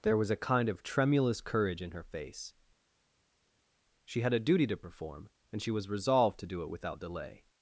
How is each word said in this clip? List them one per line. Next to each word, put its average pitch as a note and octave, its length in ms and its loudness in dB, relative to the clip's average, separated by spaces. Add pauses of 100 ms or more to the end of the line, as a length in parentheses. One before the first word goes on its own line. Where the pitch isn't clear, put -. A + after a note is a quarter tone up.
There A2 140 4
was G#2+ 140 2
a G#2+ 40 4
kind B2 320 2
of G2 140 -2
tremulous C3+ 600 2
courage G2 380 0
in F2+ 120 -6
her E2+ 120 -10
face. - 520 -10 (1500)
She - 160 -4
had B2 120 2
a A#2 80 2
duty D3+ 260 4
to G2+ 100 -2
perform, D#2+ 520 -12 (240)
and G#2+ 100 -4
she A#2 80 -4
was G#2 180 -2
resolved G#2+ 520 2
to F#2+ 60 -10
do F2 140 -6
it D#2+ 80 -6
without E2 320 -8
delay. E2 460 -10 (160)